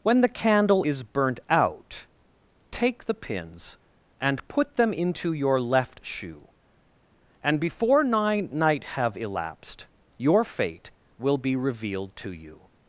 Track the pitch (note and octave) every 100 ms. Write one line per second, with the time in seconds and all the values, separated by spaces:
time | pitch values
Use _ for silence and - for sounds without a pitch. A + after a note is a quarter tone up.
0 | A3 B3+ A#3+ - A3+ G#3 G#3 F#3+ D3+ C#3
1 | A#2+ C#3 C3 B2 - D#3+ G#2 D#2 _ -
2 | - _ _ _ _ _ _ - A#3+ A#3+
3 | - A3 - G2 E2 E2+ - - _ _
4 | _ _ C3+ C3+ _ - C#4+ - A#3 F3
5 | F3 E3+ E3+ D#3 C#3 C3 A#2+ C3 B2 -
6 | - - F#2 D2 - _ _ _ _ _
7 | _ _ _ _ D3 D3+ E3 - A#3 C#4
8 | C#4 A3 G#3 G#3 F#3 D3 D#3 D3+ - -
9 | A#2+ G2 G#2+ F#2+ D#2+ - - - - _
10 | _ - C3 G3 A#3 - F#2+ D#2+ - _
11 | _ _ C3 C#3 C3 C3 C3+ A2+ G#2+ F#2+
12 | G2 - G2+ E2+ D#2+ C#2+ _ _